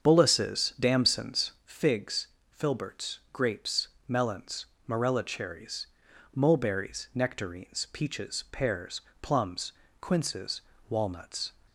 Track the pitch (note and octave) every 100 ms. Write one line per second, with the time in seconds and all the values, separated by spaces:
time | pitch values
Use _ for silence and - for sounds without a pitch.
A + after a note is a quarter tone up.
0 | D3 E3 C#3 - G2+ F#2+ - - B2 B2+
1 | A#2+ - - - - - - - D#3+ A2
2 | - - - _ _ - D3+ A#2 F#2+ -
3 | - - _ - B2 G2+ - - - _
4 | - B2 A#2+ F#2+ - - - _ - A#2
5 | B2 B2+ - - F#2+ E2+ - - - _
6 | _ - - C3 C#3+ D#3+ A#2 G2 G2 -
7 | - B2 B2+ - F#2+ F2+ - - - -
8 | D3 - G2 - - - C3 F2+ F#2 -
9 | _ _ - C#3 G2 F2+ - _ - _
10 | - F3 - F#2+ G2+ - - - - A2
11 | G#2 F2 - - - - _